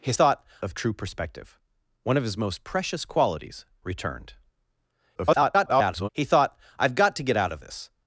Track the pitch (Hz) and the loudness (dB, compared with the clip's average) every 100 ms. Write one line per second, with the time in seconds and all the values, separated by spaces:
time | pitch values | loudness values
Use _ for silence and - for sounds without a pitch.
0 | - 120 151 - _ - 101 - 117 101 | -4 4 4 4 _ -10 -8 -4 -4 -4
1 | 101 - 82 - - _ _ _ _ _ | -8 -8 -10 -12 -20 _ _ _ _ _
2 | 113 139 113 107 104 87 - 185 185 175 | 0 0 0 -4 -4 -4 -4 -4 -4 -8
3 | - 160 120 80 - - - _ - 92 | -4 0 0 0 -10 -18 -20 _ -10 -6
4 | 85 60 - - _ _ _ _ _ _ | -8 -10 -16 -20 _ _ _ _ _ _
5 | _ - 92 - 143 98 - - 101 87 | _ -4 2 4 4 2 4 2 2 0
6 | 98 - 143 160 139 _ _ - 131 127 | -6 -4 2 2 2 _ _ -2 -2 4
7 | 202 - 131 110 92 78 62 - - _ | 2 2 0 0 0 -4 -12 -16 -18 _